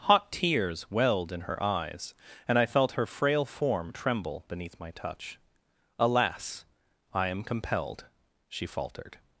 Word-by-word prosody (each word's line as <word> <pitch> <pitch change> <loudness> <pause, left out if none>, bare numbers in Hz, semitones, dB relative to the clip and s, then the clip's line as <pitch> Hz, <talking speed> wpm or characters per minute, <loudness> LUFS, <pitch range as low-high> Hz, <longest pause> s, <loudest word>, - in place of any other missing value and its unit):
Hot 205 0 +7
tears 95 - +1
welled 100 -6 +3
in 90 -1 -6
her 90 - -5
eyes, 95 -6 -2 0.3
and 120 - +5
I 120 - +7
felt 135 +1 +3
her 120 - +1
frail 145 +4 +2
form 100 - -1
tremble 115 - -2
beneath 85 0 -9
my 85 -2 -10
touch. - - -9 0.6
"Alas! 120 +1 +2 0.5
I 95 -1 +2
am 95 +3 -3
compelled," 115 -2 -3 0.4
she - - -5
faltered. - - -8
115 Hz, 140 wpm, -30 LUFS, 90-130 Hz, 0.6 s, Hot